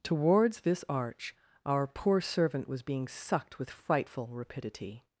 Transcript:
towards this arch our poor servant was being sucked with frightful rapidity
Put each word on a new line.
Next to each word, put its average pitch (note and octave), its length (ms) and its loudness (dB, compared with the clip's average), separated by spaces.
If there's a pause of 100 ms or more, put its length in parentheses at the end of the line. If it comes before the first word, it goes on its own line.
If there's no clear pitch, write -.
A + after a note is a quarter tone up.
towards F#3 580 4
this F3 280 0
arch B2+ 460 -4 (300)
our C#3 200 2
poor F#3+ 360 2
servant D#3+ 460 0
was C3 140 -4
being C3 260 -4
sucked - 520 -4
with C3 100 -6
frightful C3+ 580 -2
rapidity A#2 760 -10 (160)